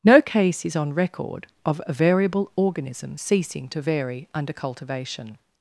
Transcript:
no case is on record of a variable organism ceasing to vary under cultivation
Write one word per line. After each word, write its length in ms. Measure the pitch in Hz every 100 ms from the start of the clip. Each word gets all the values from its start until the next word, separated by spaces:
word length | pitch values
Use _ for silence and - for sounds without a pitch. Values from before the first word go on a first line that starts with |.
no 160 | 208 269
case 460 | - 220 185 165
is 100 | 170
on 200 | 160 147
record 500 | 147 180 - - - - _
of 160 | - 151
a 80 | -
variable 580 | 131 165 185 196 196 196
organism 640 | - 190 165 135 127 131
ceasing 520 | 143 - 202 165 147 131
to 120 | 160
vary 480 | 147 151 127 123 160
under 180 | 156 143
cultivation 880 | - 139 120 131 131 127 - 113 104 _ _